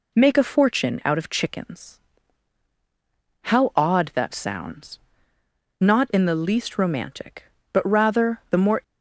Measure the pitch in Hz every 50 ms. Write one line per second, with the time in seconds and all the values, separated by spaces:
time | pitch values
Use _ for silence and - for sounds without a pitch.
0 | _ _ _ 226 254 285 262 285 262 - - - 285 247 - - - 123 117 -
1 | - 139 151 156 156 - - - - - - - - - 170 - - - - _
2 | _ _ _ _ _ _ _ _ _ _ _ _ _ _ _ _ _ _ _ _
3 | _ _ _ _ _ _ _ _ _ - 220 247 269 - _ - 151 165 185 185
4 | 165 - _ 127 120 - - - - 101 101 90 78 82 80 78 - - - _
5 | _ _ _ _ _ _ _ _ _ _ _ _ _ _ _ _ 185 202 214 240
6 | 269 - - 190 185 175 165 160 160 180 214 240 - - - - 190 175 156 123
7 | 92 71 _ - - - _ - _ _ _ _ _ _ - 196 - 202 208 214
8 | 214 220 214 233 233 233 233 - _ _ - 180 190 208 214 - _ _ _ _